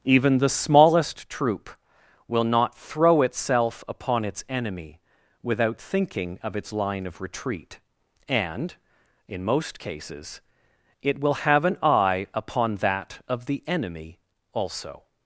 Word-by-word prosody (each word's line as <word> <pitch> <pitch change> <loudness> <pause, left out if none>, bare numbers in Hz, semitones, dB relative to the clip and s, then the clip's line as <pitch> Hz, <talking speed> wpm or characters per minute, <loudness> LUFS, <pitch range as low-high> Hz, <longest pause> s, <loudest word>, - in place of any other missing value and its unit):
Even 135 0 +6
the 140 +1 +4
smallest 155 +3 +6
troop - - -3 0.6
will 115 0 +1
not 115 +1 +2
throw 165 0 +4
itself 120 -2 0
upon 120 -4 -2
its 100 - -7
enemy 90 - -6 0.4
without 115 -1 0
thinking 100 - -3
of 110 -1 -7
its 105 - -6
line 100 -2 -3
of 90 -3 -11
retreat, - - -8 0.5
and, - - -2 0.5
in 90 - -9
most 140 +10 -1
cases, 75 +2 -11 0.6
it 140 0 0
will 145 0 +2
have 145 +2 +3
an 185 +2 +1
eye 95 -10 +3
upon 110 -1 -2
that 95 0 -2
of 125 -1 -4
the 140 +1 -4
enemy 85 - -5 0.3
also. - - -6
120 Hz, 130 wpm, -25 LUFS, 100-140 Hz, 0.6 s, Even